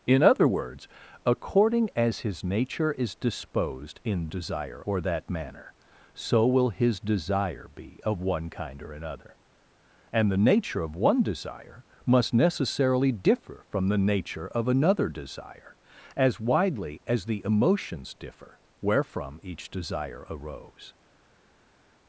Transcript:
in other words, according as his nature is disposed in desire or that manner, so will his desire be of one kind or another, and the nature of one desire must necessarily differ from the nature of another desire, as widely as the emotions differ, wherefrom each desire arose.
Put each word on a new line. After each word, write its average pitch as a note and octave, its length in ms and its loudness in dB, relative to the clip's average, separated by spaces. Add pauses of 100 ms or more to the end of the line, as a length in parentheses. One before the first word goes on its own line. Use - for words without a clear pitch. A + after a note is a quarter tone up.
in C3+ 160 6
other F#3+ 240 8
words, D2 420 -2 (380)
according G#3+ 720 2
as A#2 240 2
his F#2+ 240 -4
nature B2+ 480 0
is B2 240 -4
disposed D2 880 -4
in F2+ 260 -2
desire D2+ 560 -8
or G2 180 0
that E2 280 -4
manner, - 440 -8 (400)
so A2+ 320 2
will B2+ 240 2
his A2+ 300 0
desire G2 760 -2
be - 280 -16
of G3+ 180 -2
one E2 280 -2
kind C#2+ 320 -10
or D#2+ 120 -12
another, D#2 420 -10 (760)
and A2 200 4
the F#2+ 60 2
nature A#2+ 440 4
of D#2+ 140 -4
one F3 260 4
desire - 600 -6 (220)
must B2 280 4
necessarily C3 800 2
differ G#2+ 560 0
from F#2+ 200 0
the G#2 100 4
nature G2 500 0
of A#2 200 -2
another C3+ 420 2
desire, - 680 -12 (400)
as C3 240 2
widely A2+ 680 0
as A2+ 200 0
the G#2+ 180 -2
emotions G#2+ 680 2
differ, - 460 -16 (200)
wherefrom G2 640 -2
each F2+ 280 -12
desire D2+ 600 -6
arose. C#2+ 680 -12 (1120)